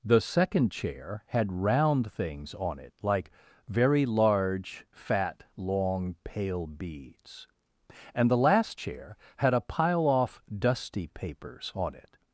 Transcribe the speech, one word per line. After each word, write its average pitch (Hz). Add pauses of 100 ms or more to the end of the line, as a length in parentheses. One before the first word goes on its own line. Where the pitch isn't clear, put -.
The 113
second 170
chair 85
had 110
round 120
things 73
on 87
it 64
like 101 (360)
very 135
large, 101
fat, 95 (120)
long, 95
pale 92
beads. 76 (680)
And 120
the 127
last 156
chair - (200)
had 127
a 123
pile 165
off 127 (160)
dusty 104
papers -
on 90
it. - (160)